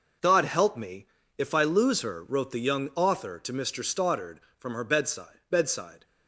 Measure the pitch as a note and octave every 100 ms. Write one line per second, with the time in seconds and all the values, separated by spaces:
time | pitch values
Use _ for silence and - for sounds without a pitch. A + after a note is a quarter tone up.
0 | _ _ F3 F#3 D3 D3+ G3+ A#2+ G2+ F#2+
1 | - _ _ - B2+ D#3 D3+ F3+ B3+ A#3
2 | A2+ E2+ E2+ C3+ C3 B2 B2+ C#3 C#3 -
3 | F#3+ F3+ G#2+ E2+ - B2+ B2+ - A2+ -
4 | F3+ C3 E2+ D#2+ _ _ B2 A#2 A2 D3+
5 | C#3+ - F2+ _ _ F3 D#3 - F2 E2
6 | _ _